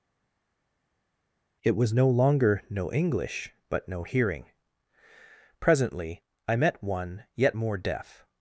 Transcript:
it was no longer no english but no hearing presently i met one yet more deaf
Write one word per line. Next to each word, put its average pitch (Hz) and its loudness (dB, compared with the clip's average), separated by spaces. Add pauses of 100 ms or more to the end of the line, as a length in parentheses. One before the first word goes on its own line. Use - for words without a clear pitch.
(1600)
it 110 2
was 113 0
no 127 4
longer 127 4
no 98 -4
english 139 -4 (160)
but - -4
no 87 -6
hearing 104 -2 (1120)
presently 90 0 (240)
i 113 0
met 143 0
one 90 -6 (140)
yet 123 2
more 110 -4
deaf - -8 (160)